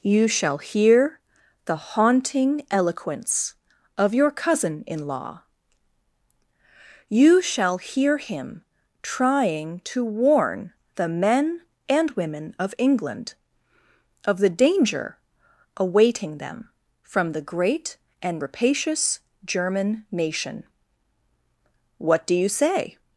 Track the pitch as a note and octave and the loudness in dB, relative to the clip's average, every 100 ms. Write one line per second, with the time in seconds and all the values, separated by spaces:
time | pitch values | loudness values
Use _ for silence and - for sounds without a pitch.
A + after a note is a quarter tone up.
0 | G3 G#3 A3 - E3 C#3+ - G#3 G#3+ A#3 | 2 2 2 0 -2 -4 -6 2 6 6
1 | C#4+ - _ _ _ _ - D#3+ - - | 4 -4 _ _ _ _ -6 -6 -4 2
2 | A3 B3+ C4 C4+ C4 D4 - G3 E3+ E3+ | 4 4 0 0 0 -2 -2 0 0 -2
3 | - D3 - - - _ _ _ _ - | -8 -8 -6 -6 -6 _ _ _ _ 0
4 | G3+ A#3 D4 D4 - D#4 F3 D#3 - D#3+ | 0 2 0 0 -2 0 -2 -4 -8 -8
5 | C#3+ C3 - E3 _ _ _ _ _ _ | -6 -8 -10 -14 _ _ _ _ _ _
6 | _ _ _ _ _ _ _ - - - | _ _ _ _ _ _ _ -20 -20 -20
7 | _ G#3+ D4+ F#4 F4+ - F#3 F3+ - C4 | _ 6 8 8 4 -2 -2 -2 -4 0
8 | C#4+ D4 - D#3 C3 - _ _ _ _ | 0 0 -4 -10 -10 -14 _ _ _ _
9 | - - B3+ C#4 A3 D#3 D#3 F3 - B3+ | -12 -2 0 2 0 -2 -8 -12 -8 -4
10 | A#3 G#3+ C4 D4 B2+ F2 F3 _ _ - | -4 2 4 4 2 -4 -12 _ _ -4
11 | E3+ E3+ G3 B3+ D#4 E4+ _ _ - C#4+ | -4 0 2 2 0 -4 _ _ -2 0
12 | D#4+ A3 D#3+ D3+ D#3 - F#3+ - B3+ C4+ | 0 -2 -6 -8 -12 -8 -8 0 2 2
13 | C#3+ G2+ - - _ _ _ _ _ _ | -2 -10 -12 -16 _ _ _ _ _ _
14 | _ _ - F#3+ G3 E3+ C4+ G4 A3 C#3+ | _ _ -2 2 0 4 2 4 0 -2
15 | - - _ _ _ _ _ - F#3+ G3 | -8 -14 _ _ _ _ _ -4 0 4
16 | A#3 A#3+ E3+ D3+ D3+ - - _ _ _ | 4 2 -10 -10 -12 -12 -18 _ _ _
17 | _ G3 E3+ D#3 D3 E3+ F3+ D#4+ - - | _ -2 0 -4 -6 -2 0 -2 -6 -16
18 | _ _ F#3 E3 C#3 - A#3+ C#4+ D#4+ D#4 | _ _ -6 -6 -8 -2 0 0 -2 -2
19 | - - _ _ F#3+ F#3 F#3 G3 G3 A3 | -4 -6 _ _ -6 -4 -2 -2 -2 -4
20 | - F3 D#3+ D#3 C#3 - - _ _ _ | -6 -4 -4 -4 -8 -12 -18 _ _ _
21 | _ _ _ _ _ _ _ _ _ _ | _ _ _ _ _ _ _ _ _ _
22 | D#3+ D#3+ - F3+ G3 - D4+ F#4+ - _ | 0 0 2 0 0 0 0 0 -6 _
23 | _ | _